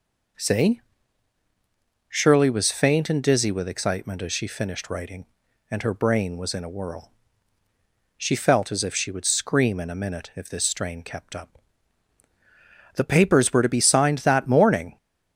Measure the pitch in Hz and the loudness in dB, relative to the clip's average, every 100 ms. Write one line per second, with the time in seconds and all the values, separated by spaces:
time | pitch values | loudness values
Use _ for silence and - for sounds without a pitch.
0 | _ _ _ - - 101 175 233 _ _ | _ _ _ -10 -2 2 2 0 _ _
1 | _ _ _ _ _ _ _ _ _ _ | _ _ _ _ _ _ _ _ _ _
2 | _ - 156 143 139 110 98 - 139 151 | _ 0 4 6 4 0 -2 0 2 2
3 | 156 156 135 131 117 95 90 90 104 92 | 0 0 2 2 0 -2 -6 -4 -2 -4
4 | - 95 90 - 107 - 101 87 - 90 | -6 -8 -6 -6 -8 -6 -6 -6 -8 -10
5 | 87 92 - _ _ _ _ 107 110 98 | -10 -14 -18 _ _ _ _ -4 -4 0
6 | 113 113 95 85 90 95 87 98 90 87 | 2 2 0 -6 -8 -8 -10 -10 -10 -10
7 | - _ _ _ _ _ _ _ _ _ | -16 _ _ _ _ _ _ _ _ _
8 | _ _ - 131 - 123 98 101 95 - | _ _ -4 0 4 2 2 -6 -6 -6
9 | - 92 - - - 143 123 92 85 90 | -8 -6 -4 -4 0 0 2 -2 -6 -6
10 | 98 87 - - - 87 - - 90 85 | -6 -6 -10 -14 -10 -6 -4 -4 -8 -8
11 | 82 87 _ 90 82 _ _ _ _ _ | -12 -14 _ -16 -16 _ _ _ _ _
12 | _ _ _ _ _ _ _ - - - | _ _ _ _ _ _ _ -20 -10 -6
13 | 165 151 196 147 120 127 120 120 - 135 | 2 4 6 6 4 2 2 2 2 4
14 | 143 147 - 135 131 131 214 110 85 - | 2 2 2 2 4 4 6 2 -4 -16
15 | _ _ _ | _ _ _